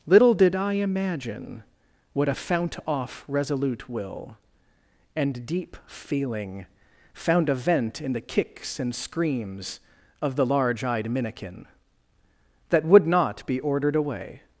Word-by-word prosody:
Little 220 +8 +9
did 190 -3 +5
I 200 +2 0
imagine 190 -9 -3 0.5
what 145 +1 +1
a 140 - +1
fount 175 +2 -2
off 135 -5 -4
resolute 140 -3 -2
will, 100 -5 -8 0.8
and 140 -5 -2
deep 175 +6 -5
feeling, 105 - -5 0.5
found 165 -2 +2
a 140 - +3
vent 125 -2 0
in 135 -3 -3
the 120 - -4
kicks - - -4
and 120 -2 -3
screams 125 - -4 0.4
of 140 -3 -2
the 135 -1 +3
large 125 -3 +1
eyed 115 -3 -1
minnikin, 115 -7 -5 1.0
that 155 - +4
would 200 +4 +10
not 175 0 +2
be 130 -1 -1
ordered 145 +1 0
away. 145 -4 -3
140 Hz, 130 wpm, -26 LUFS, 120-165 Hz, 1.0 s, would